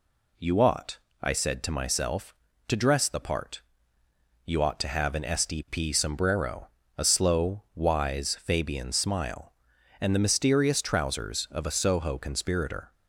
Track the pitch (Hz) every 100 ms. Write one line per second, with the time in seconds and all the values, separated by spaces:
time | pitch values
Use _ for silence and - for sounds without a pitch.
0 | _ _ _ _ 82 92 123 - - -
1 | _ _ - 69 78 65 - 73 65 -
2 | 62 87 - _ _ _ - 110 123 143
3 | - - - 65 - - _ _ _ _
4 | _ _ _ _ - 80 76 - 73 78
5 | 73 76 67 82 - 78 - - 80 73
6 | 78 73 92 98 65 - - _ _ -
7 | - - 92 82 87 101 _ - 82 78
8 | 71 69 69 - - 85 76 69 64 -
9 | 101 95 67 - - _ _ _ _ -
10 | 98 98 104 - 135 139 139 143 - 92
11 | 69 65 52 - - - 78 - 98 90
12 | 80 67 - 71 - 90 71 50 - _